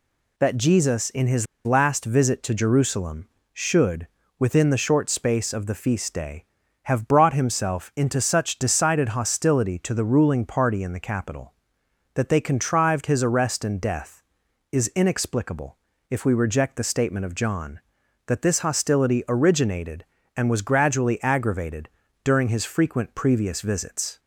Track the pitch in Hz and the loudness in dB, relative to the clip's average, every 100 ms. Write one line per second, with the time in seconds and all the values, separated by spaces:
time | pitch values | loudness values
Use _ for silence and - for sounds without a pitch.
0 | _ _ _ _ 139 120 135 185 139 117 | _ _ _ _ -2 2 2 4 2 0
1 | - 131 127 127 104 _ 117 127 143 135 | -4 -2 0 0 -4 _ 0 2 2 -2
2 | 113 127 131 127 - 107 110 131 131 - | 0 2 2 0 -4 0 2 4 2 -2
3 | 85 78 - _ _ - - 175 113 82 | -6 -10 -14 _ _ -10 0 2 2 -2
4 | 85 _ _ _ 127 156 151 131 - 147 | -10 _ _ _ 2 4 4 2 2 0
5 | 127 - 120 117 - 107 101 101 127 117 | 0 -2 0 0 -2 -6 -6 -4 -2 -2
6 | - 90 76 76 _ _ _ _ - 123 | -4 -8 -8 -12 _ _ _ _ -4 -2
7 | 110 147 160 143 127 - 98 92 - - | 4 6 6 4 0 -2 -2 -4 -6 -2
8 | 139 139 - 170 - - 127 - 160 160 | 0 0 0 0 -2 -4 -2 2 2 2
9 | 127 113 110 - 160 143 98 90 - 113 | 0 -2 -4 0 2 2 0 -4 -4 -2
10 | 110 135 151 131 107 - 127 101 92 87 | 2 4 4 2 -2 0 0 0 -4 -6
11 | - 101 87 73 65 _ _ _ _ _ | -6 -6 -6 -12 -14 _ _ _ _ _
12 | _ - 127 156 156 131 - 165 160 156 | _ -6 0 0 2 -2 0 2 2 0
13 | - 139 123 123 123 - 110 98 107 80 | 0 0 2 2 0 -2 -4 -2 -4 -4
14 | - - _ _ _ _ _ 135 117 - | -8 -20 _ _ _ _ _ -2 -2 0
15 | 190 - - 123 - 78 69 _ _ _ | 0 0 -4 -4 -4 -10 -10 _ _ _
16 | _ 120 135 117 117 127 135 - 117 - | _ -2 2 2 2 2 0 -4 -4 -2
17 | 117 95 95 90 113 95 76 76 _ _ | -2 -2 -6 -4 -4 -4 -8 -14 _ _
18 | _ _ - 123 175 170 165 139 - 143 | _ _ -6 0 0 0 -2 -2 0 2
19 | 131 123 - 120 165 156 113 90 82 80 | 4 0 0 2 2 2 0 -2 -8 -12
20 | - _ _ - 120 113 101 135 147 131 | -16 _ _ -2 0 0 0 2 2 2
21 | 120 117 127 139 117 92 82 78 78 _ | 0 0 0 0 0 -4 -6 -8 -14 _
22 | _ _ - 135 123 113 - - 160 123 | _ _ 2 2 2 -2 -2 0 0 0
23 | 104 - 139 120 101 87 104 98 90 - | -4 -2 2 2 0 -4 -4 -4 -4 -8
24 | - - | -8 -10